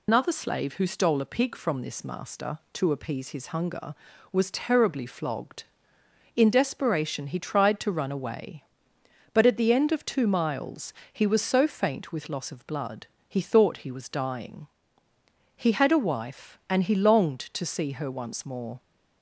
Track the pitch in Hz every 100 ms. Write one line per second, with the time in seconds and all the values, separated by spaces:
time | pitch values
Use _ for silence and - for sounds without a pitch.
0 | - 233 269 - - 131 139 - 185 -
1 | 175 143 139 - 247 - - 135 131 -
2 | 135 123 - - 127 151 _ - 180 147
3 | - 135 131 131 - 165 175 - - -
4 | - - - 185 190 - - 247 214 139
5 | 120 - 143 113 - - - _ _ _
6 | _ _ _ - 220 247 277 - 262 165
7 | 156 - 143 170 - 208 196 214 214 170
8 | 135 139 127 - - 160 _ _ _ _
9 | _ _ _ 233 240 208 226 247 302 311
10 | - - 226 185 160 135 - - - -
11 | - - 208 214 - 254 302 - 170 131
12 | - 160 - 143 - 127 - 151 117 110
13 | - _ _ 196 - 226 208 - 139 127
14 | - 147 131 127 - - 147 _ _ _
15 | _ _ _ _ _ _ 233 208 277 320
16 | 208 123 117 - - - - 190 180 196
17 | 208 220 170 127 - - 170 - 147 127
18 | 139 131 120 - 135 127 117 123 _ _
19 | _ _